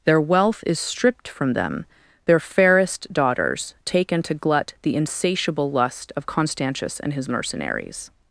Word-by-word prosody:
Their 160 -2 +5
wealth 185 +7 +3
is 165 - 0
stripped 245 +9 0
from 130 -4 -2
them, - - -3 0.4
their 170 -1 +6
fairest 190 +3 +4
daughters 135 -6 0
taken 180 -2 +1
to 160 - -4
glut 150 -1 0
the - - 0
insatiable 155 -1 -1
lust 125 -2 -1
of 145 - -6
Constantius 140 -4 -3
and 145 0 -4
his 130 -1 -6
mercenaries. - - -5
155 Hz, 145 wpm, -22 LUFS, 145-185 Hz, 0.4 s, their